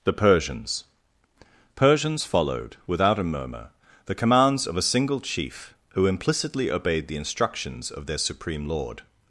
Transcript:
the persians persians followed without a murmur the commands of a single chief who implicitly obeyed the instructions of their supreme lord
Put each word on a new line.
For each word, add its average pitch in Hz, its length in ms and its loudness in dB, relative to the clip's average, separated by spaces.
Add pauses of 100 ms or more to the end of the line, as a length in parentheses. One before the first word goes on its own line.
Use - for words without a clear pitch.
the 95 100 2
persians 78 720 2 (880)
persians 147 500 4
followed 65 520 0 (100)
without 95 320 4
a 98 40 -2
murmur 64 460 -6 (380)
the 98 80 -4
commands 131 500 4
of 85 100 -4
a 90 120 0
single 135 340 0
chief - 540 -8 (140)
who 95 180 2
implicitly 131 640 -2
obeyed 82 360 0
the 78 100 -6
instructions 71 760 -4
of 73 160 -12
their 76 100 -4
supreme 73 500 -6
lord 69 360 -6 (280)